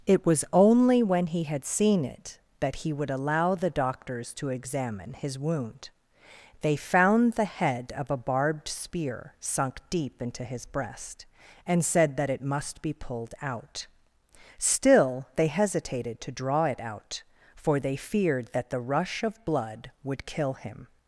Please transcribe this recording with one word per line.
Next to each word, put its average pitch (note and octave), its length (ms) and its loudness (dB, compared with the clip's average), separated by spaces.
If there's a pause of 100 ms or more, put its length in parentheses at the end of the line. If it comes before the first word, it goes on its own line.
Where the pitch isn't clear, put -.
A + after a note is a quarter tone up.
It F#3+ 180 6
was E3 260 4
only A#3+ 520 8
when F3+ 240 2
he E3 160 -2
had C#3+ 220 -4
seen G#3 400 2
it - 340 -14 (200)
that C#3 180 -2
he D#3 160 -2
would C#3+ 180 -4
allow D3+ 420 2
the F3+ 160 0
doctors B2+ 640 -4
to C#3+ 160 -6
examine B2 640 -6
his C3+ 240 -8
wound. D3+ 520 -4 (720)
They D3+ 140 2
found G#3 580 4
the A3 120 0
head B2+ 500 -4
of C#3 140 -6
a C#3+ 80 0
barbed C#3 500 -2
spear - 720 -8
sunk - 400 -4 (100)
deep D#3 320 -4
into B2 220 -8
his A#2+ 220 -10
breast, - 600 -8 (400)
and F3 200 2
said D#3 320 4
that C#3+ 120 0
it C3 120 -2
must C#3 400 -4
be D#3 120 -4
pulled A#2 480 -8
out. - 460 -8 (720)
Still C3+ 760 4
they D#3+ 120 2
hesitated D3 760 -2
to - 100 -10
draw C3+ 340 0
it C3 140 -2
out, G#2+ 440 -10 (320)
for D3 240 0
they C3+ 160 -2
feared D3 580 0
that B2 180 -2
the B2+ 100 -2
rush C#3 420 -2
of A3 220 -6
blood A#2 460 -4 (120)
would C3 220 -6
kill C#3 280 -2
him. B2 360 -12 (200)